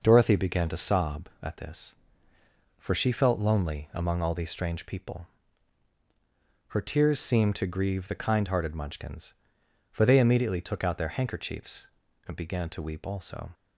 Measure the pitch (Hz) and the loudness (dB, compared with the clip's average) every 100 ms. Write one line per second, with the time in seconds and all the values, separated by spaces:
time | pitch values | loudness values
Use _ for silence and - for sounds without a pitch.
0 | 110 120 117 98 92 90 85 82 - 98 | 8 6 6 2 2 0 0 0 2 2
1 | 78 76 82 _ 80 - 78 80 - _ | 0 -4 -12 _ -12 -10 -12 -12 -14 _
2 | _ _ _ _ _ _ _ _ - 92 | _ _ _ _ _ _ _ _ -2 0
3 | 127 120 127 117 104 107 87 73 73 - | 0 2 2 2 2 2 0 -4 -8 -4
4 | 87 87 82 82 80 - 87 85 - 92 | -2 0 0 -2 -4 -4 -4 -4 -6 -10
5 | - 85 85 _ _ _ _ _ _ _ | -8 -12 -14 _ _ _ _ _ _ _
6 | _ _ _ _ _ _ _ 107 - 147 | _ _ _ _ _ _ _ -4 -2 2
7 | 151 147 - 117 104 98 92 92 98 95 | 2 2 2 4 4 2 -4 -2 -2 -2
8 | 92 98 - 107 98 92 80 78 73 - | -4 -6 0 0 2 -2 -2 -6 -8 -8
9 | 73 76 - _ _ _ _ _ _ - | -10 -10 -14 _ _ _ _ _ _ 2
10 | 110 135 117 123 120 90 - 101 92 85 | 6 8 6 4 2 -2 -4 -2 -2 -2
11 | 80 - 127 - - - - - - _ | -4 -2 -4 -4 -6 -8 -6 -8 -10 _
12 | _ _ - 80 82 90 87 - 78 78 | _ _ -12 -8 -4 -4 -4 -6 -6 -6
13 | 90 98 - - 82 - _ | -6 -6 -6 -8 -10 -14 _